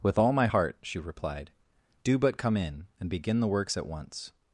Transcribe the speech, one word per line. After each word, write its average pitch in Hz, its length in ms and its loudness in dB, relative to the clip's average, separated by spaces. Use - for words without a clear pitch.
"With 98 140 2
all 113 160 6
my 135 140 4
heart," 98 360 2
she - 160 -10
replied, 78 540 -8
"do 127 140 4
but 131 200 2
come 110 180 0
in 80 300 -4
and 90 100 -6
begin 110 300 -2
the 113 80 2
works 101 280 0
at 87 100 -4
once." - 460 -10